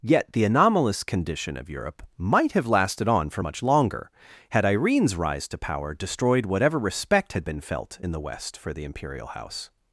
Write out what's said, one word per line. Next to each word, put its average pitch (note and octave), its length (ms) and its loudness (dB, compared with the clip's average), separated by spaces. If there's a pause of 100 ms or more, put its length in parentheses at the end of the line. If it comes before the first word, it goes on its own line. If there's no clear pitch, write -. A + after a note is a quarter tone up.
Yet C3+ 300 2
the A2+ 100 4
anomalous C#3 600 4
condition D#2+ 540 -4
of B1+ 120 -12
Europe C#2+ 320 -10 (160)
might E3+ 360 2
have E3 120 2
lasted G2+ 420 2
on F2+ 220 2
for F#2 140 -4
much E2+ 240 -6
longer C3 480 0 (400)
had G2+ 160 4
Irene's C3+ 500 2
rise D2+ 320 -2
to - 100 -10
power D2+ 360 -6
destroyed B2 500 0
whatever A2 340 2
respect B2+ 540 0
had F2 120 -4
been D#2 180 -6
felt - 400 -8
in F2+ 80 -4
the D#2+ 100 -4
west - 380 -10
for D#2+ 160 -8
the D2+ 100 -8
Imperial C#2 440 -10
house. - 420 -12 (240)